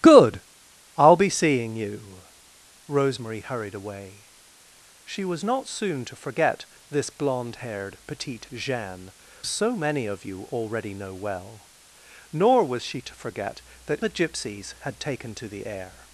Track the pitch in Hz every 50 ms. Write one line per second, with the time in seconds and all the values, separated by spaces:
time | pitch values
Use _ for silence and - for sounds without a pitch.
0 | - 320 302 247 147 110 95 90 - - - - - - - - - - - -
1 | 147 156 175 170 202 185 - - 185 156 139 123 117 113 110 113 107 101 104 101
2 | 101 98 95 92 - - - - - - - - - - - - - - 143 143
3 | 139 139 123 - 120 113 113 107 - - 135 117 107 101 95 104 98 104 101 98
4 | 101 95 101 101 - - - - - - - - - - - - - - - -
5 | - - - - 196 180 175 147 190 214 254 269 262 - - - 220 196 160 131
6 | 120 - - - - - 117 - 160 131 - - - - - - - - 143 147
7 | 123 - - - 151 139 131 123 123 120 110 - 127 120 107 101 98 98 95 -
8 | - - - - - 147 123 107 - - 123 113 - 135 131 120 107 95 92 92
9 | 92 92 - - - - - - - - - - 208 233 247 202 151 151 151 143
10 | 117 104 101 92 - 98 95 92 - - 135 120 113 107 113 113 104 104 98 98
11 | 98 95 95 92 101 104 98 90 92 110 110 107 - - - - - - - -
12 | - - - - - - - 156 190 240 262 247 190 131 123 117 - - - 135
13 | - - - - - 120 104 - 98 - - - - - - - - - 147 -
14 | 220 214 - - 170 156 - - - 120 101 101 98 - - - - 143 110 -
15 | - 151 131 - - 117 104 - 117 104 101 101 - 110 104 95 92 92 - -
16 | - -